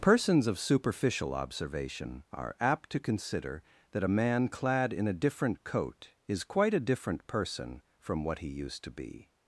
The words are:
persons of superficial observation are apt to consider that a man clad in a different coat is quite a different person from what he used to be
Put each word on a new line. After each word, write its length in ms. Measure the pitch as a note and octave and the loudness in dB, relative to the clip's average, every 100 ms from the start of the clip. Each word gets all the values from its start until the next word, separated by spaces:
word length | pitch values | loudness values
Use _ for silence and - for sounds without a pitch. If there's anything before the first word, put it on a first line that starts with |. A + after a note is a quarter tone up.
persons 460 | - A#3+ - E3 A2+ | 8 6 6 6 4
of 100 | F#2 | 0
superficial 760 | - C#3 A#2+ - C3 - C#2+ | 4 4 4 0 0 0 -2
observation 880 | C2+ C2 - D2+ D2 C2+ - B1 B1+ - | -2 -4 -6 -4 -4 -4 -6 -8 -10 -12
are 220 | - A#1 - | -8 -8 0
apt 280 | B2 D#3 - | 0 0 -4
to 100 | - | -4
consider 640 | - G#2+ - F2+ C2+ D2+ - - _ | -2 -2 -2 -4 -4 -10 -12 -20 _
that 140 | G#2+ | -2
a 40 | F#2 | 2
man 380 | G2+ A#2+ A#2+ B2 | 4 4 2 0
clad 460 | - C3 C3 B2+ | 0 0 2 0
in 160 | F#2+ G#2 | 0 0
a 40 | |
different 520 | F2 C#3+ - C3+ F#2+ | 2 0 0 -2 -2
coat 460 | - G#2+ C2+ - - _ - | -4 -2 -2 -8 -20 _ -4
is 160 | G2 | -4
quite 280 | - F#3+ G#3+ | 0 2 4
a 60 | G#3 | 2
different 480 | A#2+ C3 - E2+ - | 2 0 0 -4 -2
person 560 | A2 G2 - B1 B1+ _ _ | -2 -2 -4 -8 -12 _ _
from 240 | - E2 | -4 -2
what 160 | D#2 D#2 | -2 -4
he 80 | D2+ | -6
used 380 | C#2 C#2 - | -6 -8 -8
to 80 | - | -12
be 360 | C2 A#1+ - - _ | -12 -12 -12 -18 _